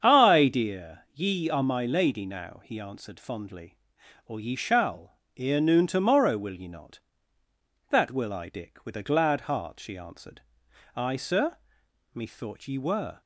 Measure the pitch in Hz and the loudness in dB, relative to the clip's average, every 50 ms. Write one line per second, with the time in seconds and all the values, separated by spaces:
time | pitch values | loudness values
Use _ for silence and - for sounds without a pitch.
0 | - 233 285 277 247 208 180 156 147 131 - 127 113 104 98 92 85 80 78 - | 8 8 8 10 10 10 8 8 6 6 4 0 -2 -2 -4 -8 -10 -14 -16 -20
1 | _ _ _ 139 180 202 196 180 160 156 151 139 135 131 127 123 123 120 135 180 | _ _ _ -4 -2 -2 0 0 -2 -2 0 0 0 0 0 -2 -2 0 0 2
2 | 185 151 - 107 98 95 98 92 87 87 90 101 - - 117 107 104 98 101 98 | 2 0 0 -2 -8 -8 -8 -10 -10 -12 -16 -20 -14 -12 -10 -10 -10 -10 -12 -14
3 | - - 92 - - - 123 110 104 92 95 87 85 90 _ _ _ _ _ _ | -14 -16 -18 -16 -10 -10 -8 -8 -8 -10 -12 -14 -16 -16 _ _ _ _ _ _
4 | _ - - _ _ - 113 110 107 117 127 - - - 226 247 208 127 87 87 | _ -20 -20 _ _ -12 -10 -8 -6 -6 -6 -6 -2 0 2 2 2 0 -4 -8
5 | 82 - _ _ _ _ _ - 127 135 143 147 156 160 165 170 180 - - 185 | -18 -20 _ _ _ _ _ -6 -2 0 0 2 4 6 6 6 6 4 0 0
6 | 190 220 269 285 254 165 117 104 101 101 92 90 92 87 87 80 78 - - - | 2 4 4 4 4 2 0 -2 -4 -8 -8 -10 -12 -12 -12 -14 -18 -20 -20 -20
7 | _ _ _ _ _ _ _ _ _ _ _ _ _ _ _ _ _ _ 294 254 | _ _ _ _ _ _ _ _ _ _ _ _ _ _ _ _ _ _ 2 2
8 | 180 - 123 131 120 107 101 90 85 87 - - 85 _ _ - _ 120 104 107 | 2 2 -2 -4 -4 -4 -6 -8 -8 -8 -10 -12 -14 _ _ -14 _ -10 -10 -8
9 | 110 - 143 160 165 151 147 139 - - 143 113 85 78 - - - - 98 90 | -4 0 0 2 2 2 0 -2 -2 -4 -6 -4 -6 -10 -14 -16 -14 -14 -14 -14
10 | 87 85 - - - - - - _ _ _ _ _ _ _ - - _ _ 123 | -14 -16 -18 -18 -20 -20 -20 -20 _ _ _ _ _ _ _ -20 -20 _ _ -6
11 | 123 127 131 135 - - 180 196 277 339 - _ _ _ _ _ _ _ _ _ | -4 -4 -4 -6 -4 -2 0 0 0 -2 -4 _ _ _ _ _ _ _ _ _
12 | _ _ _ 117 113 110 - - 127 107 104 - - - 135 135 131 160 196 220 | _ _ _ -10 -10 -10 -10 -12 -10 -10 -10 -12 -10 -8 -8 -4 -4 -4 -4 -4
13 | 147 90 85 - _ | -6 -8 -12 -14 _